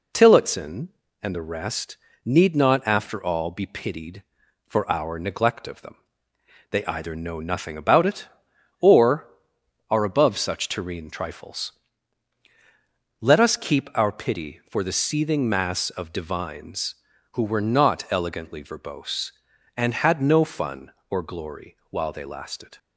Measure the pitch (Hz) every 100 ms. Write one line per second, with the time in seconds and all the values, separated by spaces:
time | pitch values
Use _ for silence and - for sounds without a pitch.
0 | _ - 226 180 - - 76 90 175 _
1 | _ _ 104 87 80 80 95 - - -
2 | _ _ 117 143 185 156 135 131 110 104
3 | - 101 90 85 82 87 95 - - 82
4 | 80 90 _ _ _ _ _ 107 95 85
5 | 80 82 95 95 117 - - - - -
6 | _ _ _ _ _ _ _ 101 - 80
7 | 82 80 82 80 80 90 - 78 78 143
8 | 180 - - _ _ _ _ _ 185 160
9 | 117 151 - _ _ _ _ _ _ 110
10 | 104 135 143 98 - 82 - - 90 87
11 | 78 - 85 - 85 - - _ _ _
12 | _ _ _ _ _ _ _ _ _ _
13 | _ _ 113 160 226 - - 143 - -
14 | 104 - - 95 76 - _ 110 92 -
15 | - 151 151 151 120 98 90 92 - -
16 | 82 92 82 90 85 76 78 92 - -
17 | _ _ _ - 107 110 104 127 143 85
18 | - 92 85 85 80 80 71 76 76 73
19 | - - - _ _ _ _ - 120 117
20 | 156 160 139 160 156 - 73 67 - _
21 | _ 92 80 85 78 71 - _ _ 90
22 | 80 76 69 71 - - - - _